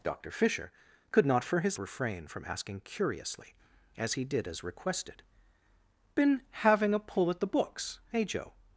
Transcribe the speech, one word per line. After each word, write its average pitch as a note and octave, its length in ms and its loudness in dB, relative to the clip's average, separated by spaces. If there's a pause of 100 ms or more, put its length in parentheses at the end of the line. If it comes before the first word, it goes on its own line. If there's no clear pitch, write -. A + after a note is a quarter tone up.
Doctor - 280 -6
Fisher - 400 0 (400)
could C#3+ 140 6
not C3 180 6
for F3 160 0
his F#3+ 200 0
refrain G2 480 -6
from - 180 -10
asking F2+ 360 -8
curiously, - 760 -6 (420)
as A2 180 -4
he C3 100 -4
did C3 220 -2
as E2+ 160 -8
requested, - 640 -6 (920)
"Been C#4+ 360 4
having G#3+ 440 4
a G#3+ 60 2
pull F3+ 300 2
at F3 100 -2
the G3 80 2
books, - 500 -2 (140)
eh, A3+ 100 0
Joe?" F2+ 320 -6 (220)